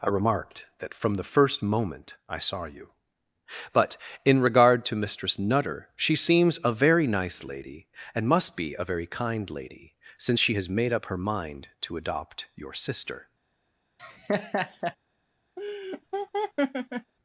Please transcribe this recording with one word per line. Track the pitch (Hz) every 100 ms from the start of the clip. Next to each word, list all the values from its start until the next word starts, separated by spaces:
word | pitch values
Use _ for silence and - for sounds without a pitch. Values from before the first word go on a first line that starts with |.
I | 104
remarked | 101 107 98 - - - _
that | -
from | - 110
the | 98 87
first | - 139 -
moment | 104 107 101 67 - - _
I | 80
saw | - 95
you. | 82 71 - _ _ _ _ _ - - -
But | 123 104 - - -
in | - 135
regard | 123 120 120 123 113
to | 110
Mistress | 104 - 98 -
Nutter, | 101 135 135 69 -
she | - - 151
seems | - 170 175 156
a | 120
very | 110 143 170 143
nice | 101 92 -
lady | - 69 67 71 _ - -
and | 113 113
must | 170 - -
be | 78
a | 71
very | 92 87 85
kind | - 120 113 95
lady, | 71 65 - - _ - -
since | - 120
she | -
has | 104 92
made | 98 123
up | 117 -
her | 92
mind | 98 104 80 69 69 _
to | - 82
adopt | 82 78 76 - - -
your | 69
sister. | - - - - 64 - _ _ _ _ _ _ _ - - - 196 - 202 180 _ - - _ _ _ _ _ - 403 415 381 381 _ 392 403 403 415 - 277 269 254 247 _ _